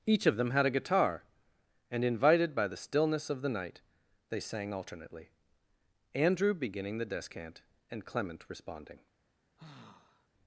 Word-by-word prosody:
Each 215 -2 +3
of - - +6
them 120 +1 0
had 140 +1 +4
a 135 - +3
guitar; 135 +1 +2 0.7
and 120 0 -1
invited 150 +7 +5
by 105 -2 +2
the 90 -2 -10
stillness 155 - 0
of 140 -2 -4
the 140 - 0
night, 95 -8 -6 0.5
they - - -3
sang 105 -2 -6
alternately, 95 -2 -11 0.9
Andrew 185 +8 +3
beginning 105 - -5
the 115 - -3
descant, 85 -6 -9 0.3
and - - -9
Clement - - -6
responding. - - -13
125 Hz, 140 wpm, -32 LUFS, 105-155 Hz, 0.9 s, of